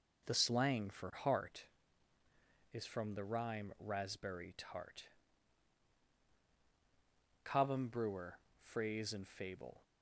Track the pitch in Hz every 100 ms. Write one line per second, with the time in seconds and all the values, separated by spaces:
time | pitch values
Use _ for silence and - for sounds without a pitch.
0 | _ _ - 120 - 120 139 123 101 -
1 | 92 - 139 113 - - - _ _ _
2 | _ _ _ - - _ - 113 - 123
3 | 107 101 101 117 117 110 101 - 107 98
4 | 98 - 98 90 92 - - 90 - -
5 | - - _ _ _ _ _ _ _ _
6 | _ _ _ _ _ _ _ _ _ _
7 | _ _ _ _ - 143 139 135 123 117
8 | 110 95 87 - _ - - 117 110 107
9 | 104 104 95 - 92 90 62 - _ _